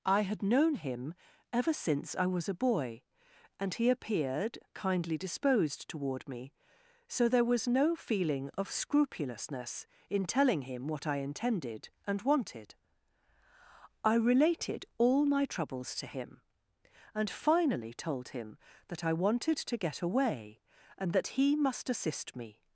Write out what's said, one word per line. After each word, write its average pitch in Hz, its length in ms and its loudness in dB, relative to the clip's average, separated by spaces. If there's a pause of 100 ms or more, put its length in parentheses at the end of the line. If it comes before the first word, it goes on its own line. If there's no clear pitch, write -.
I 220 180 4
had 190 200 -2
known 269 340 4
him 135 380 -6 (400)
ever 247 200 2
since - 420 -2
I 180 100 0
was 180 240 -2
a 185 80 -4
boy, 143 460 0 (560)
and 190 160 -2
he 233 140 2
appeared 160 680 0 (160)
kindly 180 440 0
disposed 190 720 0
toward 139 400 -4
me, 131 260 -8 (540)
so 240 220 2
there 240 160 4
was 240 220 2
no 277 280 4
feeling 156 640 0
of 190 140 -2
scrupulousness - 1120 -2 (240)
in 196 160 0
telling 240 380 2
him 127 240 -6
what 151 180 -4
I 147 120 0
intended 139 720 -4 (180)
and 202 160 -2
wanted. 247 500 0 (1300)
I 220 120 4
related 254 720 2 (100)
all 262 300 4
my 277 180 2
troubles 135 520 -6
to 139 100 -8
him, 127 340 -8 (720)
and 214 160 -2
finally 240 640 2
told 135 360 -4
him 107 280 -8 (300)
that - 160 -8
I 165 100 2
wanted 220 440 0
to - 200 -6
get 160 240 -4
away 175 580 -2 (380)
and 175 160 -2
that - 220 0
he 277 200 4
must 285 340 0
assist - 460 -4
me. 113 260 -10 (140)